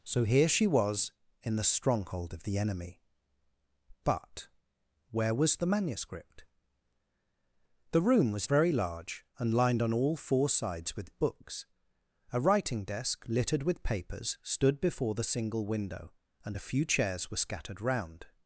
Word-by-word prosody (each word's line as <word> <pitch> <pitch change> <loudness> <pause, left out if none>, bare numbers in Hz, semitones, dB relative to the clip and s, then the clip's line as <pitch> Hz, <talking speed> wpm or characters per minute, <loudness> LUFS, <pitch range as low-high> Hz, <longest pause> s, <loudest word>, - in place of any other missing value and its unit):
So 120 - +2
here 130 +8 +5
she 210 +7 +4
was 105 - +3 0.3
in 115 -3 -3
the 110 - -2
stronghold 100 -5 +1
of 80 - -12
the 100 -2 -4
enemy. 95 -4 -5 1.0
But - - -4 0.6
where 110 0 0
was 155 +4 +4
the 175 - -3
manuscript? 180 - -4 1.5
The 165 - +4
room 225 - +4
was 105 -1 -1
very 155 +5 +4
large, 85 - -5
and 115 -2 -1
lined 125 -1 +3
on 115 -1 0
all 135 +8 +1
four 135 -1 0
sides 85 -10 +2
with - - -12
books. - - -4 0.7
A 125 - -1
writing 180 - +2
desk, 100 +6 -1
littered 125 +5 0
with 180 0 -2
papers, 100 -7 -2
stood 140 +1 +2
before 130 - -2
the 115 - -3
single 110 -2 +1
window, 105 -3 -6 0.3
and 105 -1 -8
a 100 - -8
few 135 +4 0
chairs 90 - +1
were - - -6
scattered 100 0 -1
round. 110 -9 -4
115 Hz, 150 wpm, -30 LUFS, 100-140 Hz, 1.5 s, here